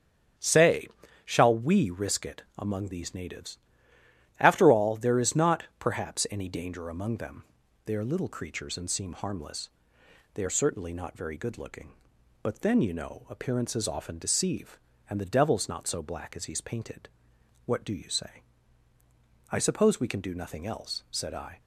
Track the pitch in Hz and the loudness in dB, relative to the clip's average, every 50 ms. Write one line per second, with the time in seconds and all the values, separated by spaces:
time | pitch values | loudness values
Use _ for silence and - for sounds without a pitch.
0 | _ _ _ _ _ _ _ _ - - - 160 165 165 - - - - - _ | _ _ _ _ _ _ _ _ -2 4 8 8 8 8 6 2 -4 -10 -18 _
1 | - - - - _ - - - 131 120 117 113 117 147 196 208 135 90 87 90 | -20 -20 -20 -20 _ 0 6 8 8 8 6 4 2 4 4 4 4 2 0 -2
2 | 101 95 - - - 87 - - - _ _ - 101 104 101 95 101 92 92 87 | -2 -2 -2 -4 -4 -8 -12 -14 -20 _ _ -6 -4 -4 -2 -4 -4 -6 -8 -8
3 | 82 - - 92 90 82 80 - - - - _ _ _ _ _ _ _ _ _ | -8 -8 -8 -8 -10 -10 -12 -12 -14 -16 -16 _ _ _ _ _ _ _ _ _
4 | _ _ _ _ _ _ _ - - 165 175 - 202 151 120 107 104 107 110 110 | _ _ _ _ _ _ _ 6 6 6 8 10 10 10 10 10 6 2 0 2
5 | 113 123 123 123 123 - - 151 160 170 165 - - - _ _ - 120 101 - | 2 2 4 4 2 2 2 4 4 4 2 0 -2 -18 _ _ -2 -2 -2 -2
6 | 98 - - - - - 104 101 95 90 90 87 85 90 87 87 82 85 82 87 | -6 -6 -4 -4 -4 -4 -4 -6 -6 -6 -6 -6 -6 -6 -8 -8 -8 -8 -8 -6
7 | 98 113 117 98 80 - - - - _ _ _ _ _ _ _ _ - 107 104 | -4 -4 -4 -4 -6 -10 -12 -16 -20 _ _ _ _ _ _ _ _ -4 -4 -2
8 | 107 120 160 180 160 - - - 92 78 - - 73 73 - - 90 87 - - | -2 -2 -2 -4 -4 -6 -8 -10 -12 -10 -10 -10 -8 -8 -8 -8 -4 -4 -4 -4
9 | 98 90 80 - - 98 104 87 73 76 - - - - _ _ _ _ _ _ | -4 -6 -8 -6 -6 -6 -6 -6 -8 -10 -10 -12 -12 -12 _ _ _ _ _ _
10 | - - - - _ _ _ - 95 92 - - - - - - 87 85 87 87 | -20 -20 -20 -20 _ _ _ -4 -4 -2 0 2 2 2 0 0 -8 -6 -6 -8
11 | 87 - - - 85 80 78 76 - - - - - - - - 76 76 - _ | -8 -10 -8 -8 -8 -8 -6 -6 -6 -8 -6 -8 -12 -12 -12 -16 -16 -18 -20 _
12 | _ _ _ _ _ _ _ _ _ 110 - - - 202 247 240 139 95 85 82 | _ _ _ _ _ _ _ _ _ -6 -6 0 0 4 4 4 4 2 0 -6
13 | 71 69 71 - - - 120 _ - - 123 123 120 - - 120 101 - 73 76 | -8 -10 -12 -16 -14 -16 -14 _ -4 -2 -2 -2 -2 -2 -2 -2 -2 -2 -4 -4
14 | - - 82 80 - - - - - 185 139 - - - - _ _ _ _ _ | -8 -8 -10 -8 -2 -2 0 0 0 0 -2 -4 -8 -14 -20 _ _ _ _ _
15 | _ - 104 101 98 90 104 127 147 160 131 95 - - 87 80 - - - 87 | _ -6 -4 -4 -4 2 4 4 6 6 4 2 0 -4 -6 -6 -6 -6 -6 -6
16 | 78 80 85 80 - - - 85 - - 80 - - - - 117 110 - - - | -6 -8 -8 -10 -10 -12 -12 -12 -10 -8 -8 -8 -6 -6 -6 -6 -6 -8 -12 -14
17 | - - _ _ _ _ _ _ _ _ _ _ _ - 120 - - - 107 - | -14 -20 _ _ _ _ _ _ _ _ _ _ _ -2 -2 -2 -2 -6 -8 -8
18 | - - - - - - - - _ _ _ _ _ _ _ _ _ _ _ _ | -6 -6 -6 -6 -6 -6 -18 -20 _ _ _ _ _ _ _ _ _ _ _ _
19 | _ _ _ _ _ _ _ _ _ _ - 101 - - - - 214 214 190 - | _ _ _ _ _ _ _ _ _ _ -2 0 0 0 2 4 4 4 4 2
20 | 127 107 - 101 90 95 87 87 85 - - 78 78 107 107 - - - - - | -2 -4 -4 -6 -4 -6 -6 -6 -8 -8 -10 -8 -8 -8 -8 -8 -8 -10 -10 -10
21 | - _ - - - 80 80 76 71 67 - - _ | -10 _ -8 -6 -6 -6 -8 -8 -10 -12 -16 -18 _